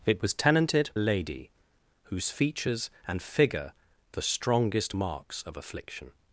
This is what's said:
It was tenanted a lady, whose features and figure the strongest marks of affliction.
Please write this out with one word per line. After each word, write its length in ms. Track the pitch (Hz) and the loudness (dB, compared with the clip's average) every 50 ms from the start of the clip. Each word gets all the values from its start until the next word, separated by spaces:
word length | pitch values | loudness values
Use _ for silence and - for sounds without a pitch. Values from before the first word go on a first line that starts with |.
| - | 4
It 160 | - 110 92 | 2 2 2
was 120 | - 98 - | 0 -2 -2
tenanted 560 | - - 147 156 160 165 156 - 151 147 - | 4 4 6 6 6 4 4 2 2 0 0
a 40 | - | 0
lady, 540 | 107 104 107 104 95 82 76 69 64 - - _ _ _ _ _ _ _ _ _ _ _ | 0 2 2 2 2 0 -4 -8 -10 -12 -16 _ _ _ _ _ _ _ _ _ _ _
whose 260 | - 98 90 - - | -6 -6 -4 -4 -6
features 600 | - - 143 151 156 - - 131 120 113 - - _ - - | 0 0 0 0 0 -4 -4 -4 -4 -4 -6 -10 _ -12 -8
and 160 | - 90 90 | -6 -6 -6
figure 500 | - - - - 151 120 - 80 71 69 - _ _ _ _ _ _ _ | -6 -2 4 4 4 4 4 -6 -6 -8 -14 _ _ _ _ _ _ _
the 100 | - - | -8 -6
strongest 760 | - - - - - 123 120 120 120 107 101 110 - - | -4 -2 -4 -2 0 2 4 4 4 2 2 0 -2 -2
marks 520 | - 98 98 90 76 71 - _ - - - | -2 -2 -2 -2 -4 -8 -10 _ -12 -10 -10
of 100 | 87 80 | -10 -12
affliction. 560 | 78 - - - - - - - - 67 65 _ _ _ _ | -10 -12 -10 -12 -12 -12 -12 -14 -14 -14 -16 _ _ _ _